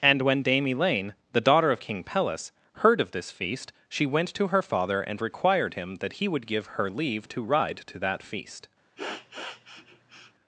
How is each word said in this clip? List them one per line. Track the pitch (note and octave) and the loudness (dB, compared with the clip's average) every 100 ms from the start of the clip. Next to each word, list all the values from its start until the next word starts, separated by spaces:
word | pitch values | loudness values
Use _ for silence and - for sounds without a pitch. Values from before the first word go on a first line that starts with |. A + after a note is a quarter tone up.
And | C#3 C#3 | 6 6
when | C3+ C#3 | 4 4
Dame | C3 C3+ C#3 | 4 2 2
Elaine, | B2+ F3+ A2+ G2 - _ | 0 2 0 -4 -10 _
the | A#2+ | 4
daughter | B2 D#3 D#3+ | 6 6 6
of | A#2 | 0
King | - G2+ | -2 -6
Pelles, | - G3 C#3+ D#2+ - _ _ | -2 0 0 -2 -8 _ _
heard | - A3+ A#3 | 4 4 4
of | A2 | 0
this | F#2 - | -2 -8
feast | - F2+ B2 - _ _ | -6 -6 -4 -8 _ _
she | - | -2
went | D3 D3 F3 | 0 2 0
to | - G3 | -2 0
her | F#3+ | 0
father | - G2 F#2 G2 | 2 0 2 0
and | - G#2 | -2 -4
required | A2+ - F3+ F#3+ A2+ | -6 0 2 2 0
him | - F2+ F#2+ | -4 -8 -6
that | G3 | -8
he | - G3+ | -4 -2
would | D3+ A2 | -2 -2
give | G#2+ G2+ - | -4 -4 -4
her | G2 | -4
leave | G#2 D#3 G#2+ - | -2 -4 -4 -6
to | - | -8
ride | A2 D3+ F2 - - | 0 0 0 -6 -12
to | F2+ | -4
that | F#2+ F#2+ | -4 -4
feast. | - G#2 - - - _ _ - - - - - - - - - - - _ - - _ | -6 -10 -10 -18 -20 _ _ -12 -10 -10 -14 -14 -14 -14 -20 -20 -20 -20 _ -20 -20 _